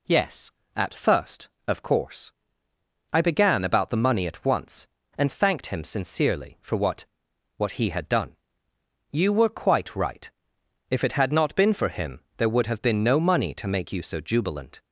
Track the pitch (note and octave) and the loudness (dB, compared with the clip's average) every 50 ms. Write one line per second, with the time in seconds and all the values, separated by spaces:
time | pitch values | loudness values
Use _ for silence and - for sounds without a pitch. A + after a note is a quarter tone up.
0 | _ - E3+ C#3 E2+ - - - - - _ _ _ _ _ - G2 - - - | _ 4 2 2 2 0 -8 -8 -8 -10 _ _ _ _ _ -4 -4 -4 -4 -2
1 | - A3 G3 F#2+ - - - - - _ _ _ _ - G2+ - - - C#3+ F#2+ | 2 4 4 4 2 -4 -10 -10 -12 _ _ _ _ -4 -4 -4 0 0 0 0
2 | C2+ - - - - - _ _ _ _ _ _ _ _ _ _ _ _ _ _ | 0 -4 -10 -12 -12 -12 _ _ _ _ _ _ _ _ _ _ _ _ _ _
3 | _ _ - D#3+ E3 F3 D3+ - G3+ G3 C#3+ G2+ F#2 F2+ A2+ G#2 F#2+ - - A2 | _ _ 0 2 2 2 2 4 4 4 4 2 2 2 2 2 2 0 0 0
4 | A#2 C3 B2 G2+ F2+ E2+ - - - C3+ B2 E2 - - - - - _ _ _ | 2 2 2 2 0 -2 -6 -2 0 0 0 0 -2 -8 -12 -12 -12 _ _ _
5 | _ _ _ - C#3+ C#3 - - G#3 G3 F#3 - - - - E2 D#2 - - G#2+ | _ _ _ 0 0 0 2 0 0 0 0 -2 -4 -6 -6 -6 -4 -4 -4 -4
6 | F2+ - - - D3+ B2+ F#2 D2 C2+ - - _ _ - A#2+ G2 G2+ F#2+ - - | -4 -4 -2 0 0 0 0 -2 -6 -14 -18 _ _ -4 -2 0 0 0 0 -4
7 | - _ _ _ _ _ _ _ _ _ _ _ G#2 G2 - - A#2 F#2+ D#2+ F2 | -12 _ _ _ _ _ _ _ _ _ _ _ -4 -4 -2 -2 -2 -2 -2 -4
8 | D2+ _ B2 A2+ F2+ C2 - _ _ _ _ _ _ _ _ _ _ _ _ _ | -2 _ 0 0 0 -2 -12 _ _ _ _ _ _ _ _ _ _ _ _ _
9 | _ _ - D3 F3+ G3+ G3+ G#3+ A3+ A3 - - - G3 D#3+ A2 E2+ - - F#2+ | _ _ -2 0 0 2 2 2 0 0 0 -2 0 2 2 2 0 -6 -4 -4
10 | F2+ C2+ A1+ - - - _ _ _ _ _ _ _ _ _ _ _ _ C3 B2 | -4 -4 -4 -10 -18 -20 _ _ _ _ _ _ _ _ _ _ _ _ -2 -2
11 | - A#2+ - D3+ C3+ C3 D3 D#3+ D#3 D3 - - G3 G#3+ G#3 - A2+ F2+ - - | -2 -2 2 0 0 2 2 0 0 2 2 2 4 4 4 2 -2 -2 -2 -4
12 | E2 C#2+ B1+ - _ _ _ - A#2 A2+ A2 B2 A#2 G#2 A#2 G#2 - B2 A2 G#2 | -6 -6 -6 -14 _ _ _ 0 0 2 2 2 2 0 -2 0 0 0 2 4
13 | G#2 A#2 C3+ D#3 E3 F3+ F#3 D3+ G#2 D#2 C#2 - - G2+ G2 F#2+ F2 - F#2+ F2+ | 4 4 4 4 4 2 2 2 0 -2 -4 -4 -4 -2 -2 -2 -2 -4 -6 -6
14 | E2 - - D#2+ D#2 - A2 A#2+ G#2 F#2 D2+ C#2+ C2 C2+ - - _ _ | -6 -4 -6 -6 -2 0 0 0 0 0 -6 -6 -10 -12 -18 -20 _ _